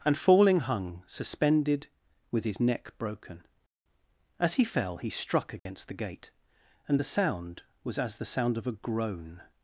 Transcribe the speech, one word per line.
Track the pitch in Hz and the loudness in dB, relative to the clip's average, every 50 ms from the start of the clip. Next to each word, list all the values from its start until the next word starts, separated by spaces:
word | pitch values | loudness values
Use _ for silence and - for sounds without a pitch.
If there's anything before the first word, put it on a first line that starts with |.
| - | 2
and | 151 143 | 2 0
falling | - - - 185 190 208 196 185 170 | 4 6 6 8 8 8 6 6 4
hung | 120 123 123 101 95 87 87 87 - | 2 0 -2 -2 -2 -6 -8 -12 -16
suspended | - - - - - - - 156 147 156 151 143 147 147 143 - _ _ _ _ _ _ _ _ _ | -16 -12 -10 -8 -8 -2 0 4 4 4 4 4 2 0 -2 -2 _ _ _ _ _ _ _ _ _
with | - 113 104 | -2 -2 -2
his | 113 98 - | -2 -2 2
neck | 120 120 120 - _ - _ | 2 0 0 -2 _ -14 _
broken. | _ 117 104 107 - - - 85 87 - _ _ _ _ _ _ _ _ _ _ _ _ _ _ _ _ _ _ _ | _ -6 -6 -6 -8 -12 -16 -16 -16 -16 _ _ _ _ _ _ _ _ _ _ _ _ _ _ _ _ _ _ _
As | - 165 - | 0 0 2
he | - 233 | 2 0
fell | - - 131 101 90 87 | 2 0 -2 -2 -2 -4
he | - - 113 | -6 -6 -6
struck | - - - - - 151 - - - | -4 -4 -4 0 0 0 0 -2 -14
against | 101 _ 95 95 - - | -10 _ -10 -12 -10 -12
the | - 101 | -12 -8
gate, | 95 110 95 85 - - - _ _ _ _ _ _ _ _ _ _ _ | -6 -6 -6 -6 -12 -16 -20 _ _ _ _ _ _ _ _ _ _ _
and | - 143 135 | 0 0 0
the | 139 | 0
sound | - - 202 196 160 104 87 87 87 87 - - _ _ _ _ | 0 0 0 0 0 -2 -4 -8 -10 -12 -14 -18 _ _ _ _
was | 127 107 - | -6 -4 -4
as | 127 110 - | -4 -4 -6
the | - 117 | -8 -8
sound | - - 139 120 123 113 113 | -4 -2 0 0 2 0 0
of | 101 | -2
a | 123 | -4
groan. | 113 104 - 123 110 113 113 110 98 85 80 80 85 90 - - _ _ | -6 -4 -6 -4 -2 -2 -2 -2 -4 -6 -8 -12 -14 -16 -18 -20 _ _